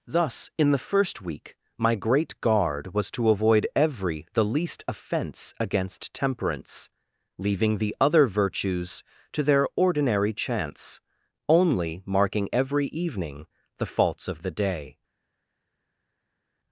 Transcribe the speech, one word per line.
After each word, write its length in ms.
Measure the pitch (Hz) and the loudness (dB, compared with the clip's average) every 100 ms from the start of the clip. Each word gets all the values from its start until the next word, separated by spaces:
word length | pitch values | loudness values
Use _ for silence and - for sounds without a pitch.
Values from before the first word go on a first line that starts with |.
| - | 0
Thus, 420 | 160 151 - - - | 0 0 0 -2 2
in 140 | 147 | 2
the 100 | 139 | 2
first 400 | - 196 196 - | 2 0 0 -2
week, 340 | 92 76 - _ _ - | -6 -8 -12 _ _ -2
my 180 | 113 | 0
great 440 | 113 110 135 160 - | 0 2 2 0 -2
guard 520 | 117 110 85 73 82 | 2 2 2 -2 -4
was 180 | 98 101 | -4 -2
to 180 | - 113 | 0 2
avoid 380 | 101 110 110 98 | 4 4 4 2
every 500 | - 156 120 95 78 - | 0 0 0 -4 -4 -4
the 120 | - | -2
least 380 | 104 135 175 - - | 0 0 -2 -4 -6
offense 680 | - - 165 87 - - - | -8 -6 -4 -2 -2 -2 -2
against 540 | 107 98 92 - - | -2 0 -2 -6 -8
Temperance, 760 | - 139 127 92 73 - - - _ _ _ _ - | -2 -2 0 -2 -2 -4 -4 -4 _ _ _ _ -4
leaving 400 | 98 95 107 107 | -2 2 0 2
the 180 | 107 - | -2 0
other 280 | 147 160 131 | 2 4 4
virtues 760 | 95 98 - 98 90 87 - _ _ _ | 2 0 -2 -2 -2 -2 -4 _ _ _
to 100 | - | -2
their 240 | 143 139 139 | 2 2 2
ordinary 580 | - 185 147 139 104 104 | 2 2 2 2 2 0
chance, 680 | 110 - 113 76 - - - _ _ _ _ - | -2 -4 -4 -4 -4 -4 -4 _ _ _ _ 2
only 540 | 165 180 104 85 85 | 4 4 2 -2 -4
marking 440 | 98 98 101 107 101 | -2 0 2 0 -2
every 340 | 123 131 143 143 | -2 0 -2 -2
evening 580 | 160 175 110 78 71 76 _ _ _ | -4 -4 -4 -6 -8 -16 _ _ _
the 80 | |
faults 420 | 113 - 92 - - | -4 0 0 0 -6
of 140 | 85 | -4
the 100 | 90 | -6
day. 460 | 82 98 85 69 _ _ _ _ _ _ _ _ _ _ _ _ _ _ _ _ _ _ | -2 -2 -4 -10 _ _ _ _ _ _ _ _ _ _ _ _ _ _ _ _ _ _